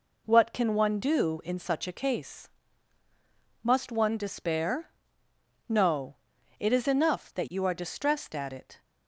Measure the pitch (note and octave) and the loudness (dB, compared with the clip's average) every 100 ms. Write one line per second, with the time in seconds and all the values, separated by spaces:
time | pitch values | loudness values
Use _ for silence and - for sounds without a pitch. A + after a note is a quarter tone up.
0 | _ _ - A3+ - - A#3 G#3+ G#3+ G#3 | _ _ 4 4 4 0 0 2 2 0
1 | B3+ D#4 E3 D#3+ - F3+ - D#3+ - - | 0 2 2 0 -4 -6 -2 -4 -4 -4
2 | C#4 A3+ - - - _ _ _ _ _ | -2 -2 -6 -18 -20 _ _ _ _ _
3 | _ _ _ _ _ _ A3+ B3+ - A3+ | _ _ _ _ _ _ 0 0 0 0
4 | G#3+ A3 G3+ - E3+ D#3+ E3 C#4 E4 _ | 0 0 -6 -4 -2 0 0 -4 -6 _
5 | _ _ _ _ _ _ - A3 F#3 D3 | _ _ _ _ _ _ -2 2 4 2
6 | C3+ - _ _ _ _ G#3+ B3+ B3+ C4+ | -4 -14 _ _ _ _ 0 2 2 2
7 | D#4+ - - - D#3 F#3 F#3 E3+ F3 - | 2 0 -4 -6 -4 -2 -2 -2 -8 -2
8 | D4 D4 - D3+ C#3 C3 - - _ _ | -2 -2 -4 -8 -6 -10 -14 -20 _ _